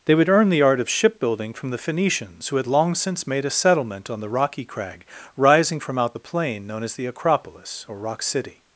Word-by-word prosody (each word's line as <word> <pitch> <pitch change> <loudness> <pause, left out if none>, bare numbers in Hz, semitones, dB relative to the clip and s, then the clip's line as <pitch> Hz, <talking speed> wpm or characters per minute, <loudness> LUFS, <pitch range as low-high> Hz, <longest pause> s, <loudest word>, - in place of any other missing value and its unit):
They 155 - +6
would 165 +2 +4
earn 200 +2 +6
the 165 -5 +3
art 135 -2 +5
of 120 - -3
shipbuilding 115 - 0
from 135 - -9
the 120 - -5
Phoenicians, 155 - -2
who 140 - -4
had 130 -2 -1
long 155 +6 +2
since 185 -2 -2
made 135 +1 -2
a 140 - -3
settlement 130 - +1
on 115 -3 -7
the 105 -1 -9
rocky 140 +3 -2
crag, - - -11 0.3
rising 150 +4 +5
from 135 -2 -6
out 120 -1 -1
the - - -11
plain 135 -13 -5
known 110 +1 -8
as 115 - -5
the 130 -2 -6
Acropolis, 125 - -3
or 105 -2 -12
Rock 110 +1 -8
City. - - -3
135 Hz, 225 wpm, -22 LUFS, 115-165 Hz, 0.3 s, They